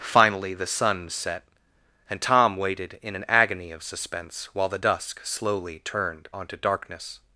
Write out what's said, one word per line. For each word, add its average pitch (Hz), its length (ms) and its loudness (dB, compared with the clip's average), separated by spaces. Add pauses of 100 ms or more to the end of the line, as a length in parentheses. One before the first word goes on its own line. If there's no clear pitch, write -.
Finally 98 540 4
the 90 120 -4
sun 95 420 0
set, 85 340 -6 (640)
and 98 120 -6
Tom 120 360 6
waited 95 460 -4
in 104 120 -8
an 95 140 -8
agony 101 420 4
of 80 120 -14
suspense - 680 -8
while 95 160 0
the 92 120 -4
dusk 95 480 0
slowly 90 580 -4
turned 85 480 -4
onto 95 240 -10
darkness. - 640 -4 (160)